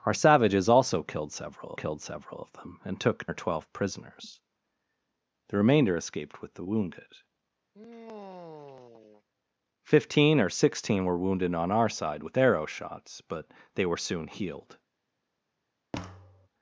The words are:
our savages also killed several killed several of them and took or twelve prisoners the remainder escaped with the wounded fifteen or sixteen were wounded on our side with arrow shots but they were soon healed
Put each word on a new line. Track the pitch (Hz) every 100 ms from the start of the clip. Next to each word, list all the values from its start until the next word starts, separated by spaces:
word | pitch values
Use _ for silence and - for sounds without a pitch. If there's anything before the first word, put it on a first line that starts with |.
our | -
savages | 104 156 151 110 98 92
also | 120 127 87
killed | 76 - 73
several | - 76 - -
killed | - 82 76
several | - 78 - -
of | -
them | - 87 87
and | 95 95
took | 120 -
or | -
twelve | - - 80 -
prisoners | - 101 90 - - - - _ _ _ _ _ _ _ _ _ _ _
the | 101
remainder | 107 151 110 82
escaped | - 80 76 -
with | 87
the | -
wounded | 90 110 90 - - - _ _ _ _ _ 196 226 226 226 214 196 180 170 156 143 131 123 113 107 104 _ _ _ _ _ _
fifteen | - 151 - 151 147 151
or | 92
sixteen | - 151 - - 101
were | 92 87
wounded | 92 92 90
on | 85 85
our | 107 113
side | - 78 76
with | 73 127
arrow | 131 87
shots | 78 - 85 80 - -
but | _ 82 - - _
they | -
were | 92 85
soon | - 90 78
healed | - 90 69 _ - _ _ _ _ _ _ _ _ _ _ _ - 95 - - _ _ _